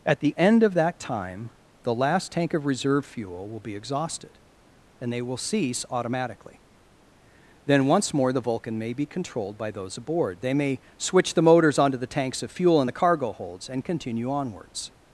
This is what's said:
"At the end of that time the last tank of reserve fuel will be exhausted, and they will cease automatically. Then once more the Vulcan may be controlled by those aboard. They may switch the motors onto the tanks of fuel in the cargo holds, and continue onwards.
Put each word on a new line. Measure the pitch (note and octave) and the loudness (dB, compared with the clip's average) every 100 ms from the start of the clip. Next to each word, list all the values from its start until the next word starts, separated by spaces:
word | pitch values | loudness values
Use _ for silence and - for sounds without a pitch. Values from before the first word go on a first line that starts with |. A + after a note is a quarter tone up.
"At | - D3 | 0 0
the | D3 | 0
end | D3 F3+ A3+ | 2 4 6
of | A3 | 4
that | F3 E3 - | 2 0 -4
time | - A#2 F#2 F#2 A#2 _ _ _ | -8 -6 -6 -10 -14 _ _ _
the | B2 | -4
last | A#2 C3+ F3+ - | -2 0 0 -2
tank | E3+ E3+ | -4 -2
of | E3+ | -2
reserve | C#3+ B2+ C#3 C#3 | -2 -2 0 0
fuel | - - G2 F2 G2+ | -2 -12 -10 -10 -10
will | A2 | -10
be | A2 | -10
exhausted, | G2+ A2 C#3 D#3+ - - - _ _ _ _ _ _ | -12 -8 -6 -6 -8 -14 -20 _ _ _ _ _ _
and | B2 | -6
they | A#2+ | -6
will | B2 B2+ | -6 -8
cease | - A3 C#3 A#2+ - | -4 -2 -2 -4 -6
automatically. | B2 A#2 B2+ B2+ G#2 - - _ _ _ _ _ _ _ _ _ _ | -6 -4 -4 -6 -10 -20 -20 _ _ _ _ _ _ _ _ _ _
Then | - C#3 C3+ | 2 2 4
once | F#3 - | 2 2
more | D3 C3 | 0 0
the | C3 | 0
Vulcan | A#2+ A2+ - A2 | -2 -6 -6 -6
may | A2+ | -6
be | B2 | -6
controlled | D3 F#3 F3 B2+ G2 G#2 | -6 -6 -6 -6 -6 -6
by | A2 | -8
those | G#2 F#2+ - | -8 -10 -10
aboard. | A#2 E3+ A#2+ F2+ | -4 -2 -2 -2
They | B2+ | -2
may | C#3 C#3+ C3 - _ | 0 0 -4 -10 _
switch | - F#3 - | 4 4 4
the | - | 6
motors | E3 E3+ D#3+ C#3 | 8 10 8 4
onto | C#3 C3 | 2 0
the | B2 | -6
tanks | D3 C3 - | -4 -4 -6
of | A#2+ | -10
fuel | - F3+ D#3+ | 2 4 6
in | |
the | B2+ | 4
cargo | - F3+ E3 B2 | 2 2 2 -2
holds, | F#2 F#2 F2+ - | -6 -12 -12 -8
and | C3 | -6
continue | - E3+ C3 A2+ A#2+ | -4 -6 -4 -4 -2
onwards. | C#3+ C3 F#2 - - - _ _ | -4 -4 -10 -14 -12 -12 _ _